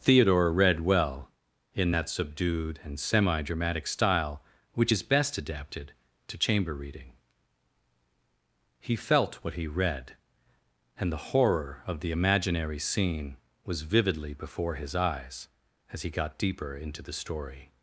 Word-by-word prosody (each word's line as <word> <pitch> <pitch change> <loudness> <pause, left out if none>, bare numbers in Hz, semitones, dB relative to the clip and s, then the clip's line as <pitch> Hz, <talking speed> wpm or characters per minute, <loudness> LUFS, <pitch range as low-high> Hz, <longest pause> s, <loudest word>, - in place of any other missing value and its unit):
Theodore 95 -10 +7
read 90 -1 +5
well, 80 -7 +2 0.5
in 90 -2 +2
that 85 -2 +1
subdued 80 +1 -2
and 70 -1 -8
semi 90 -5 +3
dramatic 85 +1 -2
style 75 -6 +1 0.3
which 115 -1 +3
is 105 -5 +4
best 145 0 +2
adapted 75 -2 -8 0.3
to - - -8
chamber 95 -7 +2
reading. 70 -2 -12 1.6
He 120 -1 -2
felt - - +3
what - - -5
he 85 -2 -4
read, 75 -6 -2 0.8
and 90 - -1
the 80 - -7
horror 80 - +2
of 85 -4 -5
the 85 - -3
imaginary 85 -3 +1
scene 80 -6 -1 0.3
was 85 -4 -4
vividly 80 -5 +1
before 85 +2 -5
his 75 0 -7
eyes 70 -8 -2 0.4
as - - -7
he - - -4
got 75 0 -4
deeper 95 -8 -3
into 75 +1 -9
the - - -12
story. 70 -4 -7
80 Hz, 140 wpm, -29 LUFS, 75-90 Hz, 1.6 s, Theodore